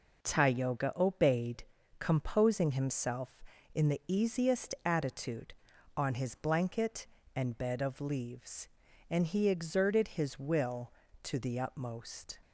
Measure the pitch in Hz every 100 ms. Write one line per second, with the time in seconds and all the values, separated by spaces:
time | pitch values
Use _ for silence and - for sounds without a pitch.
0 | _ _ - - 139 123 127 120 139 -
1 | 185 - 151 123 120 120 - _ _ -
2 | - 160 - 208 220 208 160 135 135 -
3 | - 123 131 - - - _ - 151 143
4 | - 190 226 - 254 247 - - 175 165
5 | 135 - - 113 - - - - - -
6 | 139 120 127 - 151 160 185 - 226 -
7 | - - - - 127 117 123 123 139 127
8 | 143 139 120 120 - - - _ _ -
9 | - 170 165 208 208 180 160 185 196 214
10 | 214 - 143 - 139 165 123 123 123 -
11 | _ - - 139 123 120 127 - 123 117
12 | - - - - -